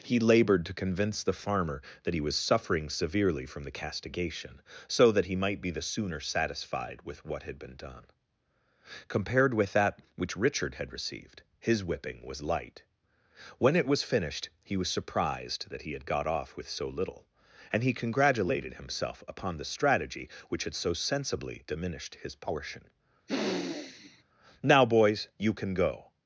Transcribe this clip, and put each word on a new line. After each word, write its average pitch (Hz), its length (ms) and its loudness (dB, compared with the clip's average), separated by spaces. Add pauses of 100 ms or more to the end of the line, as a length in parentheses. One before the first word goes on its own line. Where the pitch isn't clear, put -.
He 120 160 2
labored 113 460 8
to 95 80 -6
convince 95 500 -2
the 95 100 2
farmer 87 480 -2 (220)
that 87 100 0
he 80 80 0
was 73 140 -2
suffering 80 540 0
severely 82 560 0
from 73 180 -12
the 67 80 -8
castigation, - 920 -8 (260)
so 120 240 6
that 101 140 4
he 92 100 -4
might 98 260 -2
be 95 100 -4
the 80 100 -6
sooner 87 380 -4
satisfied 65 840 -4
with - 220 -12
what 76 180 -6
had 69 160 -10
been 65 160 -14
done. 67 300 -14 (1000)
Compared 123 460 2
with 104 200 2
that 101 280 2 (140)
which 90 200 -4
Richard 90 400 0
had 71 160 -8
received, - 520 -12 (160)
his 113 240 2
whipping 65 420 -6
was 69 160 -10
light. 76 420 -4 (760)
When - 180 6
it 151 120 4
was 139 160 2
finished, 87 460 -2 (160)
he 95 120 -2
was 92 140 0
surprised 65 760 -4
that - 140 -10
he 78 100 -8
had 69 120 -10
got 76 220 -2
off 78 300 -4
with 69 100 -10
so - 200 -6
little; 69 400 -6 (440)
and 110 120 2
he 127 100 2
congratulated 113 800 2
himself - 540 -6
upon 90 300 -6
the 71 80 -8
strategy 80 640 0 (200)
which 82 140 -4
had - 100 -6
so 87 200 -2
sensibly 71 760 -4
diminished 80 480 -6
his - 180 -10
portion. - 560 -8 (1700)
"Now, 135 240 8
boys, 110 500 6
you 107 160 2
can 95 220 -4
go. 85 380 0 (140)